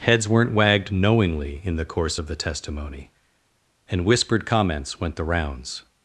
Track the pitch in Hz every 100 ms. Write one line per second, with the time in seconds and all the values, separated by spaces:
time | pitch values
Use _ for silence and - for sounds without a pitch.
0 | - 117 104 113 120 110 104 104 95 95
1 | 98 113 92 78 71 73 95 80 80 -
2 | 82 - 76 78 85 80 - 73 73 69
3 | 71 _ _ _ _ _ _ _ _ 95
4 | 90 120 - 110 - 113 95 76 71 -
5 | 87 - 80 85 76 65 64 - _ _